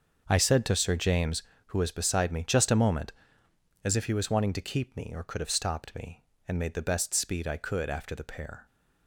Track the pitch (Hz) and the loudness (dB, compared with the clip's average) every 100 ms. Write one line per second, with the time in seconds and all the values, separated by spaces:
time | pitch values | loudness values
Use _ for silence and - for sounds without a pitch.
0 | _ _ - 95 - 135 113 95 - 87 | _ _ 2 2 6 4 4 0 2 2
1 | 95 87 82 80 - _ _ 98 85 - | 2 2 2 -2 -8 _ _ -2 -2 -2
2 | - 95 87 82 80 127 - 110 113 78 | 0 2 0 -2 2 2 6 4 4 2
3 | - - _ _ _ _ _ _ 101 107 | -4 -14 _ _ _ _ _ _ -2 0
4 | 110 107 98 107 104 92 - 135 127 - | 0 -2 2 2 2 -2 -2 -4 -4 -8
5 | - 80 - - 80 - 95 80 - - | -8 -10 -8 -6 -2 -2 -2 -4 -8 -12
6 | 80 82 _ _ - 90 82 85 80 87 | -12 -14 _ _ -4 -2 -2 -4 -2 -2
7 | - - - 87 82 76 - 95 76 73 | 0 -2 -2 -4 -4 -6 -4 -4 -2 -6
8 | - - - - 76 - _ _ _ _ | -6 -10 -10 -10 -12 -12 _ _ _ _